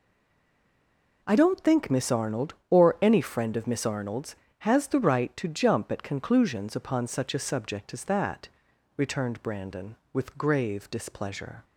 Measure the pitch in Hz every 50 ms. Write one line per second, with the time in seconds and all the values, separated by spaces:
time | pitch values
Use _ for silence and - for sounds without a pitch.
0 | _ _ _ _ _ _ _ _ _ _ _ _ _ _ _ _ _ _ _ _
1 | _ _ _ _ _ - 208 220 311 359 381 - - 311 320 311 - - 131 127
2 | - - 127 113 110 110 107 113 135 165 - _ _ _ 185 180 175 170 - -
3 | 196 214 226 180 131 - - 123 113 113 107 113 104 120 120 - - 117 104 104
4 | 101 101 104 127 156 - - _ _ _ _ _ - 208 240 285 285 - - 285
5 | 233 156 131 123 123 - _ - - 170 151 - 247 233 175 113 101 - - -
6 | - - 151 135 - - 240 254 240 175 120 98 101 107 - - - - 135 123
7 | 120 123 - - 127 - - 135 - - 147 127 107 - 107 101 - - - -
8 | - - 196 202 160 95 - - - - _ _ _ _ _ _ _ _ _ -
9 | 143 135 - 143 131 120 117 107 - 117 107 101 95 95 92 92 95 104 113 _
10 | _ _ - 135 127 - _ - 147 147 151 139 123 107 101 101 - - - 113
11 | - - _ - 104 101 98 - - - - - _ _ _